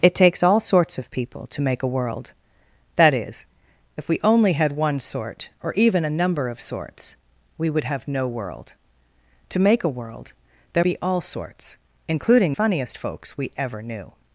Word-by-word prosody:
"It 180 0 +6
takes 180 -2 +7
all 185 +5 +6
sorts 180 -6 +4
of 130 - -9
people 125 -1 -7
to - - 0
make 130 -2 -1
a 130 -1 -1
world." 125 -3 -4 0.6
That - - +8
is, - - -5 0.5
if - - -11
we 165 - +1
only 215 -3 +5
had 155 -1 +1
one 150 -1 -1
sort 125 - -4
or - - -4
even 210 -4 +3
a 155 +1 -2
number 175 -8 0
of 120 0 -8
sorts - - -3 0.4
we 160 0 -1
would 155 -1 -1
have 140 -1 -5
no 135 -2 -2
world. 115 -7 -9 0.8
To 185 - +1
make 205 +5 +4
a 170 - +1
world 120 -4 -11 0.4
there 170 - +3
be 180 0 +1
all 180 -1 0
sorts, - - -5 0.3
including 180 - +3
funniest 175 - -1
folks - - -8
we 135 -2 -4
ever 120 -6 -5
knew. 110 -5 -10
155 Hz, 180 wpm, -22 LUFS, 130-180 Hz, 0.8 s, That